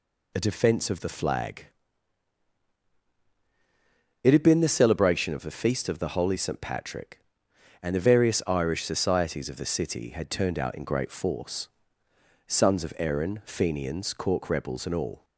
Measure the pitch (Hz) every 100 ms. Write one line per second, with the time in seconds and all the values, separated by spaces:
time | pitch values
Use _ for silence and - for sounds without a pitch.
0 | _ _ _ 98 107 - 117 113 - 92
1 | 87 - 78 65 55 - - _ _ _
2 | _ _ _ _ _ _ _ _ _ _
3 | _ _ _ _ _ _ _ _ _ _
4 | _ _ 127 151 160 165 160 - 120 101
5 | 95 85 - 71 78 - 117 127 - 78
6 | 78 92 90 95 - - - 64 - -
7 | - - _ _ _ _ - _ 87 92
8 | 107 123 120 110 - 92 82 80 - 80
9 | - 90 82 76 73 69 71 - 82 -
10 | 57 82 73 - 95 78 65 - 67 67
11 | 65 - 92 64 - - - _ _ _
12 | _ _ _ _ _ - 104 95 82 -
13 | 80 73 82 104 - - 90 73 67 82
14 | 101 - 98 90 - 76 65 64 87 85
15 | 64 - _